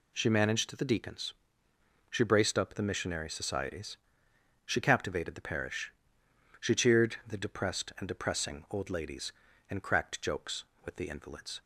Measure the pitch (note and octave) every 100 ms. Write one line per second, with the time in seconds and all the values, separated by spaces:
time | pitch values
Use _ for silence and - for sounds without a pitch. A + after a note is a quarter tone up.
0 | _ - A#2 A2 G#2 A2 - - C#3 G#2
1 | - D#2+ - - _ _ _ _ _ _
2 | _ - A2 G#2+ A2 A2 F#2+ - G#2 F#2+
3 | F#2+ E2 D#2 - - C2+ C2+ F2 - -
4 | _ _ _ _ _ _ - B2 C#3+ B2
5 | - F2+ - - - D#2 C2 - - _
6 | _ _ _ _ _ - - A2 B2 A#2
7 | A2+ - - G#2+ G#2 - F#2+ - - -
8 | F#2 - - F2+ - D2 - G2+ F#2+ F2+
9 | D2+ C2 - _ _ _ _ G2+ - F2+
10 | - - - D2+ - - - _ - -
11 | E2 D2 - C#2+ - -